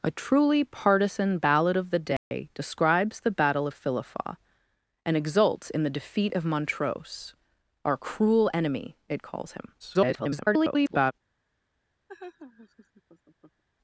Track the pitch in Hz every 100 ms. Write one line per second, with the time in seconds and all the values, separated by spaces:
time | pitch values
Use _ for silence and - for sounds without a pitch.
0 | 165 - - 277 294 294 285 - 202 196
1 | 202 - 196 180 151 147 170 185 185 180
2 | 156 135 _ 127 143 - 156 - 160 170
3 | 214 - 233 190 147 143 143 - 139 123
4 | - - - - _ _ _ _ _ _
5 | 165 156 151 165 208 - - 151 151 139
6 | - - 202 180 160 151 151 - 143 -
7 | 156 - - _ _ _ _ _ 151 135
8 | - - 214 226 214 170 160 127 - -
9 | _ 147 - - - - - _ - 180
10 | 240 262 - 143 - 208 - - 285 139
11 | 131 - _ _ _ _ _ _ _ _
12 | _ 381 359 _ 277 226 220 _ _ 202
13 | _ 170 _ _ 156 _ _ _